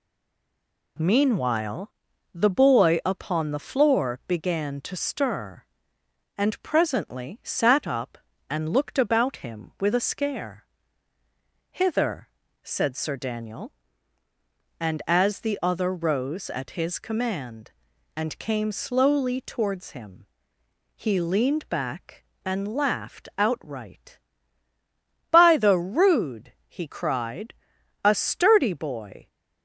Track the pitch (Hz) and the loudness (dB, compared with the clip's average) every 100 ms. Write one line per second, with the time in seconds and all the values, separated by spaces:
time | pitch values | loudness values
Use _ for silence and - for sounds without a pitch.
0 | _ _ _ _ _ _ _ _ _ - | _ _ _ _ _ _ _ _ _ -4
1 | 160 240 285 196 123 113 107 117 202 _ | 2 4 4 2 2 0 -2 -6 -10 _
2 | _ _ _ 170 202 185 269 254 170 170 | _ _ _ 0 0 6 6 8 6 4
3 | - 190 - 170 156 147 - 254 302 226 | -2 -4 -2 -2 0 -4 -6 2 4 4
4 | 131 123 - 175 185 165 147 139 - 180 | 0 -4 -4 -2 -2 -2 -4 -6 -8 -8
5 | - - 277 160 101 90 _ _ _ _ | -8 -2 -2 -2 -6 -12 _ _ _ _
6 | _ _ _ - 208 - - 311 339 233 | _ _ _ -2 -2 -2 0 2 2 -2
7 | - 127 127 208 - - 233 285 175 120 | -4 -8 -8 -12 -10 0 2 2 0 -4
8 | 123 - _ _ _ 151 156 208 - - | -6 -14 _ _ _ -4 0 0 0 -2
9 | 233 226 262 - 123 107 - _ 202 240 | 2 2 0 -4 -12 -10 -16 _ -2 0
10 | - - 285 254 113 104 _ _ _ _ | -4 -4 -4 -4 -10 -14 _ _ _ _
11 | _ _ _ _ _ _ _ - 370 208 | _ _ _ _ _ _ _ -2 0 2
12 | 131 87 - _ _ _ - - 151 127 | -2 -4 -14 _ _ _ -12 -2 -2 -2
13 | - 139 131 117 113 113 233 _ _ _ | -6 -4 -4 -6 -8 -10 -12 _ _ _
14 | _ _ _ _ _ _ _ _ 165 156 | _ _ _ _ _ _ _ _ -4 -2
15 | - 180 196 202 - - 180 175 180 180 | 0 2 2 0 -4 -2 -2 0 -2 -2
16 | 160 139 131 180 - - 135 - 165 - | 0 0 -2 -6 -8 -8 -8 -6 -6 -6
17 | - 220 240 175 123 113 113 _ _ _ | -6 -4 -2 -4 -8 -12 -18 _ _ _
18 | _ - 160 - - 220 214 - - 247 | _ -6 -6 -6 -4 -2 -2 -6 -4 2
19 | 277 294 254 254 - - 202 190 - 135 | 2 2 0 -4 -6 -4 -2 -4 -10 -12
20 | 104 92 101 _ _ _ _ _ _ _ | -12 -16 -20 _ _ _ _ _ _ _
21 | 220 190 170 196 254 302 - 160 127 147 | 0 0 2 2 2 0 -2 -4 -4 -8
22 | - - _ _ 185 190 202 240 277 127 | -14 -20 _ _ -6 -4 -4 -2 -2 -2
23 | 107 - - - 214 240 151 139 107 85 | -8 -14 -14 -2 0 0 -6 -12 -12 -18
24 | - - _ _ _ _ _ _ _ _ | -20 -20 _ _ _ _ _ _ _ _
25 | _ _ _ 330 339 311 202 180 180 233 | _ _ _ 8 8 6 4 4 2 2
26 | 392 302 151 113 - _ _ - 160 - | 4 4 0 -6 -14 _ _ -10 -10 -4
27 | 160 131 117 135 226 - _ _ _ _ | -2 0 -2 -6 -10 -16 _ _ _ _
28 | 208 214 - - 370 440 247 160 151 120 | 2 2 -2 2 4 6 4 -2 -6 -6
29 | 104 58 - _ _ _ | -8 -16 -20 _ _ _